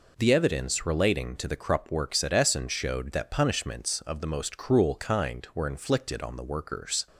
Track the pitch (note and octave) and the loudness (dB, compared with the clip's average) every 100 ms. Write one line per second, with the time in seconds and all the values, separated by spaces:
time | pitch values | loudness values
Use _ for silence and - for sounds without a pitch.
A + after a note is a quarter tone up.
0 | _ - A#2 C#3+ D#3+ C#2+ B1+ - - D#2 | _ 0 4 6 4 0 -2 -2 0 4
1 | G2+ D#2+ B1 B1+ D2 D2+ - E2 - D#2 | 4 2 -4 -6 -6 -6 0 0 2 -4
2 | C#2 - C#2+ G#2 C#3 - B1+ - C2 B1+ | 0 -2 2 2 4 0 -2 -4 -2 -4
3 | C2 - - - D3 - - A1+ - - | -2 -4 -2 0 2 0 -6 -6 -4 -6
4 | - D#2 D#2+ D2 - - - B2+ E2 C2+ | -6 -6 -2 -4 -4 -10 4 6 6 2
5 | - A2 C#2+ A#1+ - - D2 C2+ - C3 | -2 0 0 -4 -8 -4 -4 -4 -2 -2
6 | - A#1+ A1+ B1 B1+ D2+ - - G1+ - | -2 -8 -8 -8 -6 -6 -6 -10 -4 -6
7 | - | -4